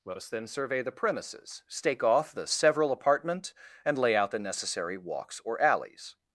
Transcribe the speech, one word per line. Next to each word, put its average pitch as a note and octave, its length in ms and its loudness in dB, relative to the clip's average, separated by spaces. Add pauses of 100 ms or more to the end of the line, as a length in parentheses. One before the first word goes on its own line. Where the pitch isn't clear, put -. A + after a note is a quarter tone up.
Let F#2 140 -10
us - 140 -12
then A2+ 180 -6
survey C3 360 -4
the B2 100 -6
premises, - 720 -4
stake - 380 -2
off B2 280 4
the F2 140 -8
several D3+ 460 4
apartment, E3 600 0 (320)
and D3 120 0
lay A#2+ 180 4
out G2+ 180 2
the A2 80 -2
necessary F#2+ 580 -6
walks D#2+ 480 -8
or A2+ 160 -2
alleys. F2+ 540 0 (200)